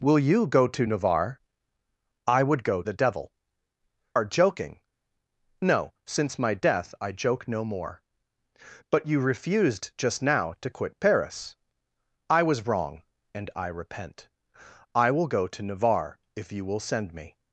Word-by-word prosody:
"Will 150 +3 +6
you 175 +11 +4
go 130 -1 +6
to 125 -3 -1
Navarre?" 110 -3 0 0.8
"I 125 +2 +5
would 135 -2 +2
go 90 - 0
the 105 - -4
devil." 95 - -1 0.8
"Are - - +3
joking." 175 - +1 0.8
"No; - - +2
since 140 -4 -2
my 115 -4 +1
death 95 - 0
I 100 - -4
joke 120 +6 -2
no 110 -2 -4
more." 95 -7 -7 0.9
"But - - +2
you 150 -1 +1
refused 130 - 0
just - - -1
now - - +2
to - - -5
quit - - -8
Paris." - - +1 0.7
"I 165 +1 +6
was 150 -10 +1
wrong, 70 -4 -2 0.3
and 100 0 -9
I 90 - -5
repent. 85 -1 -12 0.7
I 120 0 +5
will 165 +5 +1
go 115 - 0
to - - -12
Navarre, 100 +3 0 0.2
if - - -11
you 100 -1 -6
will 100 +3 -4
send 105 -4 -4
me." 80 -2 -16
120 Hz, 150 wpm, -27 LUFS, 100-145 Hz, 0.9 s, Will